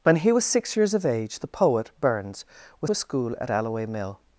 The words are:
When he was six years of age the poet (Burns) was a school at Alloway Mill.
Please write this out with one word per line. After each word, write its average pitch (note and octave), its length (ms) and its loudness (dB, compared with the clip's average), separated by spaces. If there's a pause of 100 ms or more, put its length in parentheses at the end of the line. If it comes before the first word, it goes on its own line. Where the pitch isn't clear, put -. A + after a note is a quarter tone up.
When E3+ 120 8
he E3+ 160 2
was A#3 140 2
six - 300 -2
years G#3+ 200 2
of F#3+ 100 -2
age A2+ 340 -2
the - 80 -8
poet B2 440 2 (100)
(Burns) G2+ 420 -2 (380)
was D#3+ 100 -2
a G#3 40 0
school B2 460 -4
at B2 80 -6
Alloway A2 380 -2
Mill. G2+ 340 -8 (180)